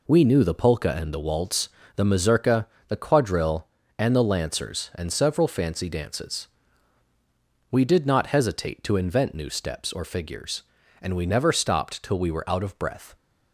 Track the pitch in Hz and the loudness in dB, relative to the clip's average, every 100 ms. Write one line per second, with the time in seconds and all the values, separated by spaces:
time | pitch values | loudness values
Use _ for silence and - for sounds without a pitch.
0 | - 165 131 139 87 - 120 120 - 80 | 4 4 6 6 4 4 4 4 0 -2
1 | 76 76 76 78 92 - - _ - - | -4 -4 -2 -2 -2 -4 -6 _ -12 -2
2 | 101 95 95 113 127 113 107 _ _ 107 | 2 4 4 4 4 2 0 _ _ -10
3 | - 156 113 90 80 80 - _ _ - | 2 2 4 0 0 -2 -8 _ _ -4
4 | 110 127 113 95 80 - 58 - - - | 2 2 2 2 0 -6 -8 -10 -10 -8
5 | 87 - 143 151 160 - 85 80 90 82 | -6 0 0 2 -2 -2 -4 -4 -6 -6
6 | 73 - - - - _ _ _ _ _ | -8 -10 -10 -12 -12 _ _ _ _ _
7 | _ _ _ _ _ _ _ 127 127 180 | _ _ _ _ _ _ _ 0 4 2
8 | 139 131 - 147 110 - - - - 101 | 4 0 2 0 0 -2 -10 -8 -2 0
9 | 90 113 135 78 71 - - 62 - 92 | 2 0 -2 -4 -8 -8 -8 -8 -10 -8
10 | 82 92 80 60 - - _ _ _ _ | -6 -8 -8 -12 -10 -12 _ _ _ _
11 | - 90 87 110 160 - - 82 - - | -4 -2 0 2 2 0 0 -2 -2 -12
12 | - 95 87 78 - 92 98 - - - | -4 -2 0 -2 -2 -2 -4 -4 -6 -6
13 | - - _ _ _ | -20 -20 _ _ _